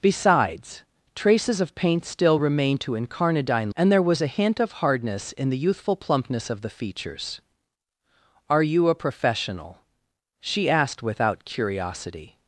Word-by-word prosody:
Besides, 195 0 +2 0.3
traces 220 0 +3
of 175 -4 -3
paint 170 -2 0
still 160 -4 +3
remained 145 -2 +1
to 130 -6 -3
incarnadine 120 -3 -1
and 185 +3 +4
there 195 -2 +6
was 170 -2 +2
a 155 - +1
hint 210 - 0
of 230 -3 0
hardness 120 -7 -2
in 135 -1 -3
the 130 - -1
youthful 190 +5 -1
plumpness 130 -6 -2
of 115 -4 -6
the 110 - -7
features. 105 -2 -8 1.1
"Are 150 +1 +4
you 170 +2 +3
a 165 - +4
professional?" 105 - -3 0.6
she 205 - -1
asked 145 -6 +1
without 110 -1 -1
curiosity. 90 -6 -6
140 Hz, 145 wpm, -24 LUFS, 115-175 Hz, 1.1 s, there